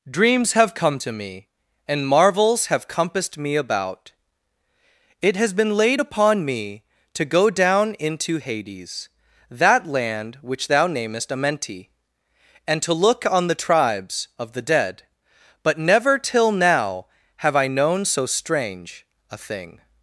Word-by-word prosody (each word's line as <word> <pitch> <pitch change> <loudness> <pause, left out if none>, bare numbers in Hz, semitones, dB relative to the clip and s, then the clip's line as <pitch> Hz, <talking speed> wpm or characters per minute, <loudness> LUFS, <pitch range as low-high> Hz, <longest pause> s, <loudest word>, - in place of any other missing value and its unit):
Dreams 230 - +3
have 225 0 +4
come 155 -5 -1
to 120 - -7
me 100 -3 -12 0.4
and 145 -1 -3
marvels 210 +10 +4
have - - -2
compassed 175 +1 -3
me 145 0 -3
about. 95 -10 -4 1.1
It 200 +3 +2
has 230 +2 0
been 215 +2 0
laid 230 +7 +3
upon 210 - +1
me 110 -5 -7 0.3
to 165 - -2
go 175 +8 +3
down 195 +2 +2
into 160 +1 -4
Hades, 105 - -10 0.4
that 170 - +4
land 115 -4 -5
which 130 +1 -6
thou 145 +4 +3
namest 115 -7 -6
Amenti, 140 -8 -5 0.8
and 155 0 -1
to 170 - +1
look 215 +9 +2
on 180 -1 +2
the 165 -1 -2
tribes 105 - 0
of 120 -1 -11
the 125 - -7
Dead; - - -1 0.6
but 155 0 +1
never 235 +12 +4
till 235 -4 +2
now 170 - +1 0.3
have 150 -1 0
I 135 -2 +3
known 150 +9 0
so 135 -8 0
strange 105 - -4 0.2
a - - -13
thing. - - -12
155 Hz, 145 wpm, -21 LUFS, 125-200 Hz, 1.1 s, have